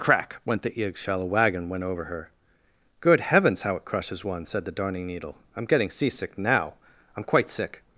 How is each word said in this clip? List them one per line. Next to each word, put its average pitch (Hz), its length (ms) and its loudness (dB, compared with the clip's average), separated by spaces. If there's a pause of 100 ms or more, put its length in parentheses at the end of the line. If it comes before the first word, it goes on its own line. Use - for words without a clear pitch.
"Crack!" - 360 2 (100)
went 110 160 0
the - 200 -4
eggshell, 95 380 -4
a 92 40 -2
wagon 90 440 2
went 92 140 -4
over 90 220 -4
her. 80 260 -10 (680)
"Good 165 180 6
Heavens, 160 420 4
how 98 140 0
it 82 100 -10
crushes 95 400 -4
one!" 87 220 -4
said 92 200 -4
the 92 60 -6
Darning 95 340 -4
needle. 87 300 -8 (220)
"I'm 113 80 -6
getting 113 260 4
seasick - 480 -4
now 98 360 0 (420)
I'm 107 80 -8
quite 139 240 2
sick." - 340 -6 (140)